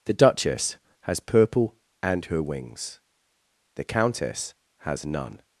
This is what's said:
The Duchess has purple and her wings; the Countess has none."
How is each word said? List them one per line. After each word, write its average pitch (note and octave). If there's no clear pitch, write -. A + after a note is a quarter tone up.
The A2
Duchess -
has -
purple A2+
and F#2
her D#2+
wings; C2+
the -
Countess A2+
has D2+
none." D2